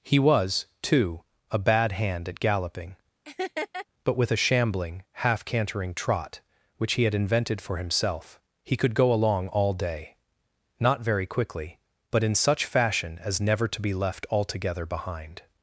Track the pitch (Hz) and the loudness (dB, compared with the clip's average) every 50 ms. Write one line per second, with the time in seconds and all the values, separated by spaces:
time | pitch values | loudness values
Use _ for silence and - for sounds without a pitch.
0 | _ - 143 139 135 151 151 113 95 95 - - - _ _ _ - - 160 139 | _ 4 4 6 6 6 4 4 2 0 -2 -4 -4 _ _ _ -2 2 4 4
1 | 107 85 82 82 _ _ _ _ _ _ - 107 95 113 110 113 113 110 95 92 | 4 2 -2 -8 _ _ _ _ _ _ -4 0 2 4 4 4 2 0 0 -2
2 | 110 101 90 87 85 90 87 - - 107 104 98 90 87 _ 92 85 87 92 _ | -2 -2 -2 -4 -6 -8 -6 -2 0 0 0 0 -2 -6 _ -10 -12 -12 -14 _
3 | _ _ _ _ _ 302 - - 370 - _ 311 311 _ - 359 381 _ _ _ | _ _ _ _ _ -16 -8 -8 -8 -6 _ -8 -8 _ -8 -14 -14 _ _ _
4 | _ - 117 120 120 - 117 - - - 131 123 120 113 95 95 87 82 85 95 | _ -2 0 0 0 0 0 0 2 2 2 2 2 0 -2 -2 -4 -6 -8 -12
5 | - _ _ - - 123 117 - - - - 117 107 104 - 101 92 92 87 - | -16 _ _ -2 0 0 0 0 -2 -4 -2 -2 -2 -2 -4 -4 -4 -4 -6 -4
6 | - - 107 87 80 - - - _ _ _ _ _ _ _ _ 113 110 - - | 0 0 0 0 -2 -8 -14 -20 _ _ _ _ _ _ _ _ -2 -2 2 2
7 | 120 110 104 104 104 95 113 117 117 - 110 101 - - 95 85 90 87 - - | 2 4 4 2 2 2 2 2 2 0 -2 -4 -2 -6 -4 -4 -2 -2 -2 0
8 | - 101 85 78 - - - _ _ _ _ _ _ - 139 - - 127 110 135 | 0 0 -2 -4 -10 -16 -20 _ _ _ _ _ _ -4 0 0 0 0 4 4
9 | 127 127 117 110 110 107 104 92 92 95 - 104 101 101 95 90 98 87 80 76 | 4 4 4 4 4 4 2 2 -2 0 2 2 2 2 2 0 -2 -4 -4 -6
10 | 76 - _ _ _ _ _ _ _ _ _ _ _ _ _ _ 120 123 139 127 | -10 -14 _ _ _ _ _ _ _ _ _ _ _ _ _ _ 2 2 2 2
11 | 113 113 107 98 92 - - - 120 - - 82 78 90 - _ _ _ _ _ | 0 0 0 0 0 -2 -2 -2 -2 -2 -4 -8 -8 -8 -12 _ _ _ _ _
12 | _ _ - 113 110 110 107 - - 143 151 - - - - 131 120 110 101 - | _ _ 2 2 2 4 2 4 4 2 2 0 -2 0 2 2 2 4 0 -2
13 | - 85 82 82 - 101 95 98 104 104 107 104 117 - - - 104 104 95 92 | -4 -6 -10 -8 -6 -4 -2 0 2 2 2 2 2 -2 -2 -2 -2 -2 0 0
14 | 98 92 - - - - 113 104 104 - - 98 95 95 85 90 85 82 87 85 | -2 -2 -2 -6 -6 -2 0 0 0 -2 -6 -4 -4 -4 -4 -4 -4 -4 -6 -6
15 | - 92 87 80 78 80 82 - - _ _ _ | -6 -6 -8 -8 -10 -14 -16 -18 -20 _ _ _